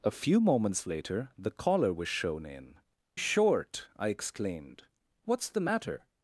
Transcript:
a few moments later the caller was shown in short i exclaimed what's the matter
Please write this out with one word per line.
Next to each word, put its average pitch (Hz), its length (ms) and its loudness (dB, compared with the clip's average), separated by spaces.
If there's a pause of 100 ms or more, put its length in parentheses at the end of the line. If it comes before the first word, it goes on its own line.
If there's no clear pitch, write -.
a 110 60 4
few 185 320 2
moments 117 460 2
later 92 500 -4
the 98 140 -4
caller 175 420 2
was 85 140 -4
shown 80 360 -4
in 67 360 -16 (340)
short - 840 0
i 107 100 -2
exclaimed 87 760 -6 (420)
what's 240 240 -2
the 220 100 -2
matter 180 460 -2 (180)